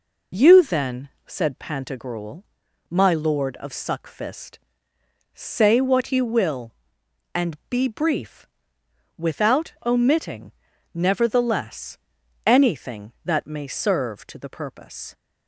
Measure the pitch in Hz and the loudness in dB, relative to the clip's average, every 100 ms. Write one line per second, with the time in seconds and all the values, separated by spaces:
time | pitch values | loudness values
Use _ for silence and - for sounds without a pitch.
0 | _ _ _ 185 285 370 294 160 135 123 | _ _ _ 4 10 10 8 -2 -2 -6
1 | 139 _ - - 156 - - 143 135 131 | -10 _ -20 -2 -2 -2 -6 -6 -4 -8
2 | 131 113 104 147 _ _ _ _ _ 180 | -6 -8 -8 -12 _ _ _ _ _ 2
3 | 190 165 156 147 135 131 143 - - 139 | 2 2 0 0 -2 -6 -12 -10 -6 -8
4 | - - 104 - - - _ _ _ _ | -8 -10 -10 -10 -20 -20 _ _ _ _
5 | _ _ _ - - - 214 240 262 254 | _ _ _ -18 -14 2 4 4 2 0
6 | - 254 240 226 175 131 117 _ _ _ | 0 -2 0 0 0 -4 -10 _ _ _
7 | _ _ _ 175 175 151 _ 247 262 - | _ _ _ -4 -4 -6 _ -2 -2 -2
8 | 320 214 107 - _ _ _ _ _ _ | -2 -2 -6 -20 _ _ _ _ _ _
9 | _ - 165 - 208 269 320 _ 240 247 | _ -6 -6 0 2 2 -2 _ -2 0
10 | 240 311 - 110 107 _ _ _ _ 165 | 2 0 -2 -12 -14 _ _ _ _ -2
11 | 180 196 233 247 240 180 110 - - - | 0 2 2 2 0 -2 -4 -14 -16 -18
12 | _ _ _ _ - 254 269 151 - 107 | _ _ _ _ 2 4 4 0 -8 -10
13 | 104 _ 165 160 - 151 139 - 214 170 | -12 _ -4 -2 -2 -8 -8 -4 0 0
14 | 123 104 - 135 139 - - - - - | -2 -8 -16 -14 -14 -10 -10 -10 -20 -16
15 | - - _ _ | -16 -18 _ _